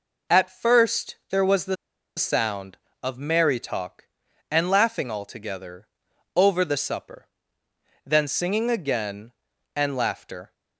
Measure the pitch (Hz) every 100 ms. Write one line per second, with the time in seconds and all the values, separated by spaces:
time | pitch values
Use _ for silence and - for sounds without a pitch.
0 | _ _ _ 180 180 - 233 247 226 -
1 | - - _ 196 190 196 175 190 _ _
2 | _ - - 135 113 101 98 - _ _
3 | 127 123 143 165 160 123 - 104 90 _
4 | _ _ _ _ _ 160 175 196 220 -
5 | 131 107 101 110 101 95 92 90 _ _
6 | _ _ _ - 202 175 165 143 - 104
7 | - - _ _ _ _ _ _ _ _
8 | - 151 147 - 175 208 233 233 139 120
9 | 104 101 113 _ _ _ _ 147 143 135
10 | 113 98 - 90 92 _ _